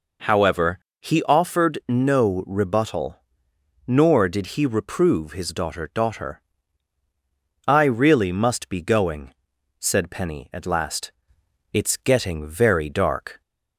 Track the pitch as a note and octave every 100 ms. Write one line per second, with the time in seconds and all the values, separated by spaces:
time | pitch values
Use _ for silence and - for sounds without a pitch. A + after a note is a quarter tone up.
0 | _ _ - G#2 G2 F2 E2+ F#2 _ _
1 | - C#3+ - D3 F3 F3 E3 D3 - B2
2 | C3+ C#3 A2 F#2 - F#2+ F#2+ G#2 A2 E2+
3 | C#2 - _ _ _ _ _ _ - B2+
4 | E3 C#3 F#2 G2+ F#2 - C#3+ A2 - -
5 | F3 G2 D#2 E2 E2+ E2+ E2 E2+ D#2 -
6 | A2+ G2+ C#2 - _ _ _ _ _ _
7 | _ _ _ _ _ _ - D3 D3 A2+
8 | D3 C#3+ F#2+ F#2 A#2+ - - F#2 D#2+ A2
9 | F2 D2+ C2 _ _ _ _ _ - G2+
10 | F2+ - F2 D2 B1 F2+ F2+ E2+ D#2 -
11 | - _ _ _ _ _ _ G#2+ - -
12 | - B2+ F#2+ D#2+ D2+ E2+ A#2 F2 D2+ E2+
13 | E2+ C2+ - - _ _ _